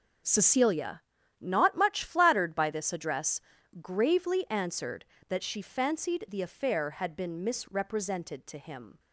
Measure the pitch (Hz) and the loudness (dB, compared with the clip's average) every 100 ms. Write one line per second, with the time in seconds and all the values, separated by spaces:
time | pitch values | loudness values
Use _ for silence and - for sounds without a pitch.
0 | _ _ - 214 - 262 240 156 - - | _ _ -2 2 4 6 4 4 -4 -10
1 | _ _ _ _ 226 190 370 - 403 - | _ _ _ _ -2 4 4 4 0 0
2 | - 330 349 233 170 160 156 156 - 170 | -4 4 6 6 0 0 0 0 -6 -4
3 | 160 139 156 - _ _ _ 180 170 185 | -2 -2 -2 -6 _ _ _ -18 -6 0
4 | 262 349 349 370 - 214 180 - 123 101 | 4 4 2 -2 0 -2 -2 -4 -6 -8
5 | - _ _ 185 - 214 - - 269 320 | -14 _ _ -4 -4 -8 -6 -2 -2 0
6 | - 339 - 202 180 - 269 175 147 147 | -2 -4 -4 -6 -6 -2 0 0 -2 -4
7 | 180 156 180 165 196 247 - 196 196 214 | -6 -4 -6 -2 -4 -4 -4 -6 -2 -4
8 | 190 185 165 135 - 147 - 135 107 - | -2 -4 -6 -10 -10 -14 -12 -12 -14 -20
9 | _ | _